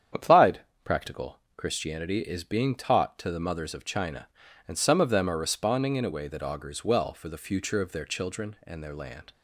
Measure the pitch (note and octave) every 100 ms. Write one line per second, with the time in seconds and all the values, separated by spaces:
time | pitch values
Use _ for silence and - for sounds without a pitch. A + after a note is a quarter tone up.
0 | _ - - F3 A#2 - _ _ - D#2
1 | - - B1+ - _ - D#2+ - D#2 D#2+
2 | E2+ G2+ - F2 E2+ G#2 C3+ B2+ - A#2
3 | - - G2 E2+ E2+ E2+ D#2+ D#2 - G#2
4 | F2 C2 - _ - - - F2+ - E3+
5 | D3 G#2 F#2 E2 D#2+ - G#2+ B2+ C3+ C3+
6 | A2+ D#2 D2 D2+ C#2 C#2+ C#2+ D2 G2 A2+
7 | - - E2 D#2+ - F#2+ - G#2 F2+ E2
8 | C#2+ - F2+ G2 G#2+ G#2 - E2 D2+ D2
9 | C2 - - _